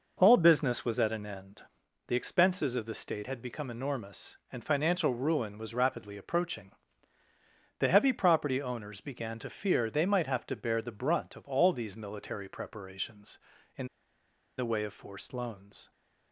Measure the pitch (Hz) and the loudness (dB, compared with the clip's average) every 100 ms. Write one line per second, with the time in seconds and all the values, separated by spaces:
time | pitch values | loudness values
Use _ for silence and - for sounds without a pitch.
0 | _ - 190 233 165 151 135 120 120 113 | _ 4 6 8 8 6 2 0 0 2
1 | 110 110 104 98 95 101 - _ _ _ | 0 0 -6 -10 -12 -20 -20 _ _ _
2 | - 123 - - 185 180 139 123 110 110 | -2 0 2 4 4 4 0 -2 -2 -4
3 | - 107 104 127 120 - 135 117 135 135 | -2 -4 -4 -6 -8 -6 -6 -4 -4 -4
4 | 101 - - - _ 127 - 143 156 175 | -4 -6 -8 -12 _ -10 0 2 2 2
5 | 147 120 139 160 107 104 110 117 131 120 | 0 0 0 0 -2 -6 -6 0 0 0
6 | 104 101 - 170 170 - 95 _ _ _ | -10 -10 -2 -2 -2 -8 -12 _ _ _
7 | _ _ _ _ _ _ _ _ 131 185 | _ _ _ _ _ _ _ _ 4 6
8 | 269 - 180 160 143 131 135 120 104 104 | 4 4 4 4 2 -2 -2 -6 -8 -10
9 | - 120 113 113 - - 202 143 113 131 | -10 -6 -6 -6 -8 -4 2 2 2 0
10 | 185 202 139 131 - 113 120 113 117 104 | 2 0 2 -2 -2 -4 0 0 -2 -4
11 | 127 160 95 113 117 135 180 131 110 101 | 0 0 -2 -14 -4 2 4 2 -6 -6
12 | 104 104 - 110 98 - 101 107 95 95 | -8 -8 -6 -8 -8 -8 -10 -8 -12 -8
13 | - 104 101 - _ - _ - 127 _ | -10 -10 -14 -14 _ -20 _ -10 -10 _
14 | _ _ _ _ _ - 120 107 107 - | _ _ _ _ _ -6 0 0 -2 -6
15 | 104 98 - 123 120 98 98 - - _ | -12 -10 -8 -6 -6 -8 -16 -18 -20 _
16 | _ _ _ | _ _ _